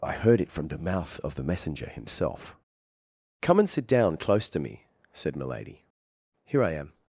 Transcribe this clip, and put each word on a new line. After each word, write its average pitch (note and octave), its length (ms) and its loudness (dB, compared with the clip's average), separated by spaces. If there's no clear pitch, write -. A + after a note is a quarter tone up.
"I C#2+ 100 -6
heard A2+ 280 6
it - 100 -4
from D#2 160 -6
the D2 120 -8
mouth F2+ 440 -4
of D2+ 120 -6
the C2+ 80 -6
messenger D2+ 440 -4
himself." - 680 -6
"Come F#3 160 6
and G#3 100 4
sit C3 160 0
down G#2+ 320 4
close G#2 320 2
to - 100 -2
me," A#1 280 -8
said C#2+ 220 -4
Milady. B1+ 500 -8
"Here C3+ 200 2
I F2+ 80 2
am." D2 220 -8